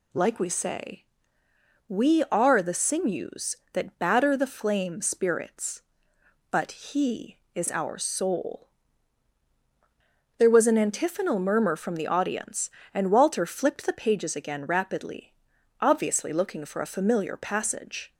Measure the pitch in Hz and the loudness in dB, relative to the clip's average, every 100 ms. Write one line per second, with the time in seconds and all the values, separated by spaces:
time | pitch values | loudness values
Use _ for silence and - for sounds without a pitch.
0 | _ 147 190 233 180 - 180 - - - | _ 0 0 0 -4 -2 -4 -8 -12 -16
1 | _ _ _ _ _ _ _ _ _ 190 | _ _ _ _ _ _ _ _ _ 0
2 | 269 320 - 202 262 240 175 175 - 320 | 4 4 2 4 4 4 2 -2 -2 0
3 | 330 151 - - - - _ 185 190 _ | -2 -2 -6 -8 -10 -10 _ -6 -6 _
4 | 175 226 285 269 269 - 208 208 185 170 | 2 4 4 2 -2 -2 -2 -2 -2 -4
5 | - - 185 156 - - - - _ _ | -6 -2 -2 -2 -6 -10 -10 -10 _ _
6 | _ _ _ _ _ 175 - - - 285 | _ _ _ _ _ -2 -2 -12 -6 -2
7 | 277 220 - _ _ - 170 - 147 - | 0 -2 -10 _ _ -6 -4 -2 -4 -6
8 | - - 190 185 - - _ _ _ _ | -6 -2 -2 -2 -4 -12 _ _ _ _
9 | _ _ _ _ _ _ _ _ _ _ | _ _ _ _ _ _ _ _ _ _
10 | _ _ _ _ 233 226 226 220 214 202 | _ _ _ _ 8 8 8 4 2 0
11 | 339 - 370 214 185 214 202 156 - 170 | -4 -2 -2 0 2 2 2 0 -6 -6
12 | 156 175 185 113 - - - - - 196 | 0 0 0 -4 -8 -8 -8 -10 -8 -2
13 | 190 214 302 233 170 - 277 294 - - | 4 6 6 4 -4 0 -2 0 -6 -2
14 | 226 202 165 - 147 143 143 175 190 165 | -2 0 -2 -8 -8 -8 -2 -2 -2 -8
15 | - - - _ _ _ _ _ 240 302 | -8 -12 -16 _ _ _ _ _ 2 2
16 | 156 - - 156 190 - 147 160 151 - | 0 -4 -2 -2 -2 -4 -10 -8 -6 0
17 | 196 240 185 - - 208 214 - - - | 2 2 0 -8 -4 -4 -4 -8 -10 -14
18 | - | -14